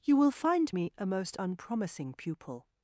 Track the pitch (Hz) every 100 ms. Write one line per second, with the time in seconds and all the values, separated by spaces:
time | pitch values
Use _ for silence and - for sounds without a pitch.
0 | - 277 285 - 320 349 311 185 175 -
1 | 190 190 185 - 185 180 - 233 190 -
2 | 135 127 170 156 - 120 _ _